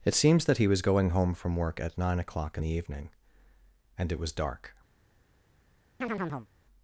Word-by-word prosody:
It - - +2
seems 155 +1 +7
that 145 -4 +4
he 110 -4 +4
was 100 -1 +3
going 95 0 +3
home 90 0 +2
from 85 0 -4
work 85 -1 -2
at 80 +1 -6
nine 90 -1 0
o'clock 80 -3 -6
in 80 - -4
the 80 - -3
evening, 80 -2 -6 0.9
and 90 -1 -3
it 80 - -3
was 80 -1 -5
dark. 75 -7 -6
85 Hz, 165 wpm, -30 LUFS, 80-95 Hz, 0.9 s, seems